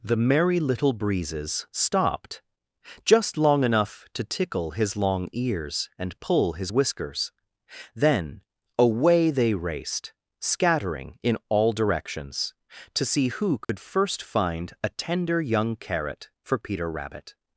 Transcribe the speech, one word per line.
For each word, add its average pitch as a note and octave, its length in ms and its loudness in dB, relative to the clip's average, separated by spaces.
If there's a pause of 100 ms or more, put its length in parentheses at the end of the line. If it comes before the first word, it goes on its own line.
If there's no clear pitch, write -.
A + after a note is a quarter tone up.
The A2+ 120 0
Merry D3+ 440 2
Little C3+ 340 2
Breezes F2 760 -4
stopped - 720 -2 (640)
just - 320 4
long D3 260 4
enough A2+ 520 2
to A#2 80 -6
tickle F2+ 480 -4
his G#2+ 260 0
long F#2+ 340 0
ears G2 640 -4
and F#2 260 -6
pull A2 320 2
his F2+ 180 -6
whiskers, G2 640 -2 (640)
then A2 460 0 (360)
away D3+ 540 6
they A#2+ 240 2
raced, E2 580 -6 (260)
scattering F#2 840 -2
in A#2 120 2 (140)
all G#2+ 220 2
directions, E2+ 840 -4 (400)
to - 100 -2
see B2+ 260 0
who E3 280 -2
could - 220 -6
first - 420 -2
find F2 500 -2 (120)
a G#2+ 60 -2
tender E3+ 520 -2
young A2 340 0
carrot D2+ 540 -6 (140)
for - 160 0
Peter E2+ 320 -4
Rabbit. D2 420 -10 (240)